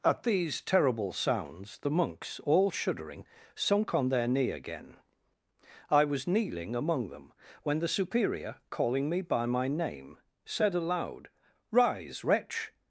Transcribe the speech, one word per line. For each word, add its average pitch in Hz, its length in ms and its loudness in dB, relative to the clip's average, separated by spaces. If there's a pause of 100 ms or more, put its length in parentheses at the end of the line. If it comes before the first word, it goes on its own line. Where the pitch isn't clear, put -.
At 175 200 2
these 180 380 0
terrible 117 520 2
sounds 92 640 -4
the 143 140 -2
monks, 147 480 -2
all 180 320 2
shuddering, 147 520 -4 (300)
sunk - 400 0
on 131 160 2
their 123 180 2
knee 127 220 2
again. 78 480 -8 (960)
I 151 140 6
was 143 220 -2
kneeling 120 480 0
among 131 340 0
them, 71 240 -14 (280)
when 151 180 0
the 165 80 0
Superior, 143 720 -2 (100)
calling 135 380 0
me 175 120 0
by 165 240 0
my 123 220 0
name, 139 500 -4 (260)
said - 300 0
aloud, 165 560 -4 (400)
'Rise, 117 540 0
wretch! - 500 0 (160)